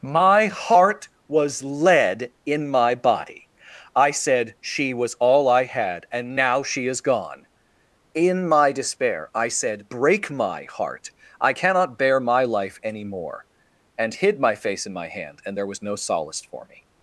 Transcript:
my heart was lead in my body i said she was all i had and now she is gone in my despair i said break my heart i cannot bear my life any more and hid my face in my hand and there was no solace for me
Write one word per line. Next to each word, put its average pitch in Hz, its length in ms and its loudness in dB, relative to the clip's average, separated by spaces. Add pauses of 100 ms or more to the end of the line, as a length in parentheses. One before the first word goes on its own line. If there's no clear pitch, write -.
my 185 440 4
heart 185 640 2 (180)
was 143 360 0
lead 139 720 2 (120)
in 147 220 -2
my 123 280 2
body - 540 -2 (460)
i 139 160 6
said 123 480 0
she 135 360 -4
was 120 200 -2
all 135 320 4
i 127 180 4
had 95 460 -4
and 123 280 -4
now 131 260 2
she 131 240 -6
is 127 140 -4
gone 85 480 -4 (640)
in 180 320 0
my 147 240 4
despair 120 640 -4
i 113 140 -2
said 107 400 -6
break 151 420 0
my 92 340 -4
heart 69 460 -10 (300)
i 131 120 2
cannot 180 480 0
bear 135 220 2
my 123 240 2
life 101 400 -4
any 110 220 -8
more 92 400 -12 (520)
and 113 160 -2
hid 185 260 -2
my 117 140 2
face 101 320 -6
in 101 60 -14
my 85 160 -10
hand 80 380 -14
and 98 120 -8
there 101 120 -6
was 98 140 -12
no 104 140 -6
solace 82 460 -6
for - 280 -18
me - 180 -20 (140)